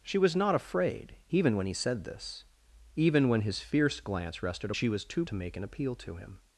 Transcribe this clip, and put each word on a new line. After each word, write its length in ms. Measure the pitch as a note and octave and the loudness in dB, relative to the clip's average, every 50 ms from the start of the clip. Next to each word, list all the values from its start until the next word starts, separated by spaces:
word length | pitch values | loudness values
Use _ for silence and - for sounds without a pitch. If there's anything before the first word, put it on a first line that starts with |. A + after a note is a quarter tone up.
She 160 | _ - - | _ 0 2
was 180 | G3 F#3+ F3+ D#3+ | 4 4 4 4
not 200 | F3+ G3+ G#3 F3+ | 2 2 4 2
afraid, 600 | D3+ - - - F#3 F#3 E3 - - - - - - _ _ | 2 0 -2 0 0 0 0 -2 -4 -12 -16 -18 -20 _ _
even 260 | - F#3 F3+ C3+ G#2+ | 2 4 4 4 4
when 120 | G2+ F#2+ | 2 0
he 60 | G2 F2+ | -2 -4
said 300 | - - B2+ B2+ G#2 E2 | -2 -2 -2 -2 -2 -6
this, 420 | - - - - - - - - - _ _ _ _ - - - - - | -10 -12 -12 -12 -14 -14 -16 -18 -20 _ _ _ _ -20 -20 -20 -10 0
even 340 | D3+ D#3+ E3 D3 D3 C#3 B2 | 2 4 6 6 6 6 6
when 120 | A#2 A2 | 4 4
his 180 | G#2 G#2+ F#2+ - | 2 0 -2 -4
fierce 400 | - - - D3 D3+ C#3 - - | -4 0 2 4 4 2 0 -2
glance 440 | - G#2 G2 F2+ F2 E2+ E2 - - | -6 -4 -4 -4 -4 -6 -8 -4 -6
rested 280 | F2+ F2+ - - G2+ G#2 | -6 -4 -4 -6 -6 -4
she 140 | - C3 A#2 | -2 0 0
was 160 | G#2+ G2 - | 0 -2 -4
too 200 | - - E3+ E3+ | -4 -4 -4 -4
to 80 | - A2 | -2 -4
make 220 | F#2+ F2+ F2+ - | -6 -6 -6 -6
an 80 | - G2+ | -8 -10
appeal 300 | G2 - - C#3+ C3 B2 | -8 -6 -6 -4 -4 -4
to 200 | - - - E2+ | -6 -10 -12 -12
him. 240 | E2+ F2 E2+ F#2 - _ _ _ | -12 -12 -14 -16 -18 _ _ _